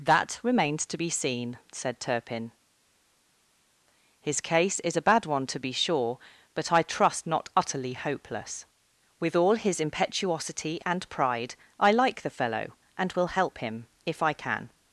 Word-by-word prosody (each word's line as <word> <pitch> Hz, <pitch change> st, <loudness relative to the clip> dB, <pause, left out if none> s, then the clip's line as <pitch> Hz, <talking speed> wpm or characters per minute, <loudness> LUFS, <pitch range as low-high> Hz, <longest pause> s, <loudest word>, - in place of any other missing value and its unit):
"That 155 Hz, +2 st, +4 dB
remains 235 Hz, -12 st, +2 dB
to 175 Hz, -, -6 dB
be 170 Hz, 0 st, -2 dB
seen," 120 Hz, -4 st, -2 dB
said 125 Hz, -2 st, -5 dB
Turpin. 115 Hz, -2 st, -4 dB, 1.7 s
"His 150 Hz, -2 st, 0 dB
case 170 Hz, +3 st, +3 dB
is 170 Hz, 0 st, -2 dB
a 165 Hz, -, +1 dB
bad 215 Hz, -2 st, +7 dB
one, 140 Hz, -3 st, -1 dB
to 145 Hz, -, -4 dB
be 130 Hz, 0 st, -4 dB
sure, 120 Hz, 0 st, +1 dB, 0.4 s
but 160 Hz, +2 st, -3 dB
I 170 Hz, -1 st, +8 dB
trust 160 Hz, -, +2 dB
not 160 Hz, -2 st, -1 dB
utterly 140 Hz, -9 st, +1 dB
hopeless. 125 Hz, -, -6 dB, 0.5 s
With 165 Hz, 0 st, 0 dB
all 180 Hz, +5 st, +6 dB
his 205 Hz, -7 st, 0 dB
impetuosity 160 Hz, +1 st, -1 dB
and 180 Hz, +1 st, -1 dB
pride, 125 Hz, -1 st, -1 dB, 0.2 s
I 205 Hz, 0 st, +7 dB
like 255 Hz, +4 st, +3 dB
the -, -, -5 dB
fellow, -, -, -2 dB, 0.2 s
and 185 Hz, -1 st, -1 dB
will 180 Hz, +1 st, 0 dB
help 185 Hz, -, +1 dB
him, 115 Hz, -1 st, -7 dB, 0.2 s
if 165 Hz, 0 st, -2 dB
I 155 Hz, -, +4 dB
can. -, -, -4 dB
160 Hz, 155 wpm, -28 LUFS, 130-180 Hz, 1.7 s, I